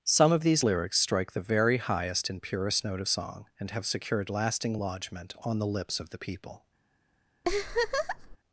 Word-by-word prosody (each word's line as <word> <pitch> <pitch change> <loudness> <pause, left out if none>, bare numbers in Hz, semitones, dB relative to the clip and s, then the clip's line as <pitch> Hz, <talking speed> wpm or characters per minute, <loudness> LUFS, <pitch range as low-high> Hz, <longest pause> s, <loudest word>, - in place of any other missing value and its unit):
Some 155 0 +8
of 170 -2 +4
these 160 -4 +5
lyrics 95 -6 +3
strike 95 -3 +2
the - - -3
very 110 +5 +3
highest 90 -5 -1
and 95 -1 -8
purest 100 +2 0
note 95 -3 -5
of 95 - -3
song, - - -1
and 100 -1 -8
have 115 +2 -5
secured 100 -4 -2
lasting 110 +2 -1
lodgment 95 -1 -7
on 115 -2 -1
the 105 - -1
lips 100 -3 -2
of - - -13
the - - -13
people. - - -11
105 Hz, 170 wpm, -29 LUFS, 95-115 Hz, -, Some